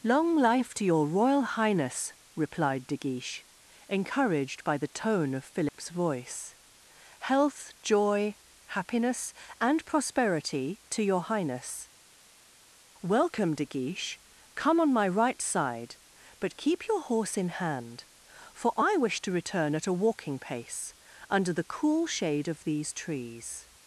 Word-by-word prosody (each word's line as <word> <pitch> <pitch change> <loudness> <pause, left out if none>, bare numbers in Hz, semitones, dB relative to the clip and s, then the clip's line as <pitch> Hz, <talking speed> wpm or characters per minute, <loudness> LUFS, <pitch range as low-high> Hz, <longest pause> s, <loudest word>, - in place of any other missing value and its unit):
"Long 305 +8 +4
life 245 -3 +5
to 210 - -1
your 160 -4 +5
royal 240 - +4
highness!" 210 - +1 0.2
replied 140 -4 -1
De 145 - -3
Guiche, 130 -3 -5 0.4
encouraged 195 - 0
by 150 -2 +1
the 150 - -3
tone 175 -12 0
of 130 - -6
Philip's 155 -2 -4
voice; 165 -8 -3 0.7
"health, 275 +1 +2
joy, 205 0 +3 0.3
happiness, 235 +5 -1 0.3
and 280 +7 +3
prosperity 190 - 0
to 220 - +1
your 185 -3 +2
highness." 160 - -3 1.1
"Welcome, 210 - +2
De 150 0 -2
Guiche, 140 +7 -5 0.3
come 315 +4 +4
on 320 -4 +5
my 210 -5 +4
right 230 +7 +2
side, 120 - -1 0.4
but - - -4
keep 330 +5 0
your 430 -6 +1
horse 225 -7 -1
in 190 -3 0
hand, 140 -9 -5 0.5
for - - +1
I 405 -1 +4
wish 230 - +2
to 195 - -3
return 165 -3 0
at 155 +4 -2
a 180 -1 +1
walking 190 -10 0
pace 125 -2 -7 0.3
under 195 -2 +2
the 175 0 -3
cool 310 +2 +2
shade 150 - -1
of 165 -3 -5
these 150 -2 -2
trees." 120 -7 -7
185 Hz, 135 wpm, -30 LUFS, 150-235 Hz, 1.1 s, life